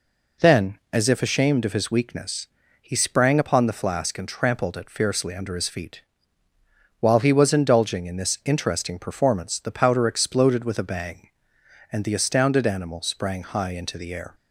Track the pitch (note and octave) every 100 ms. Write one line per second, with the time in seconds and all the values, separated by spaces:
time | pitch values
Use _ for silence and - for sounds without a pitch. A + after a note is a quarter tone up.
0 | _ _ _ _ E3+ C3 F#2+ G#2 _ A#2
1 | G#2 B2 A#2+ - C#3 C#3 G#2+ G#2 - A2+
2 | A#2+ - - - - _ _ _ _ B2+
3 | - - B2+ D3 - C3 A#2 - G2 E2+
4 | D#2+ - F#2 - B2+ A#2+ F2+ F2 - -
5 | G#2+ - F2+ F2+ F#2+ F2 - G2+ D#2 -
6 | _ _ _ _ _ _ _ _ _ _
7 | A2 A#2 C#3 C#3 C#3+ D3+ C3+ A#2 A2 F#2
8 | F2 F2+ F#2 - - D3 - E2+ - F2+
9 | - - C#3 G2 E2 - - - B2+ B2
10 | A#2 - - C3 C3 B2 A#2 A2 F#2 F#2
11 | F2 E2 _ _ _ _ _ - - A2
12 | G#2+ G#2 - C3 C3+ C3+ A#2 F#2+ F2 E2
13 | - - G2 F#2+ F2+ G#2+ F2+ F2+ F#2 E2+
14 | F2 F2 - _ _